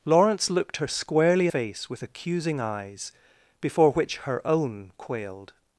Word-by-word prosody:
Lawrence 185 Hz, +7 st, +5 dB
looked 180 Hz, 0 st, -1 dB
her 150 Hz, -, -3 dB
squarely 175 Hz, +4 st, +3 dB
face 120 Hz, -12 st, -4 dB
with 125 Hz, -, -10 dB
accusing 170 Hz, -4 st, -4 dB
eyes, 100 Hz, -3 st, -7 dB, 0.5 s
before 155 Hz, -3 st, +5 dB
which -, -, -1 dB
her 130 Hz, -3 st, -5 dB
own 120 Hz, -, -1 dB
quailed. 100 Hz, -5 st, -9 dB
145 Hz, 135 wpm, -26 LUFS, 105-170 Hz, 0.5 s, Lawrence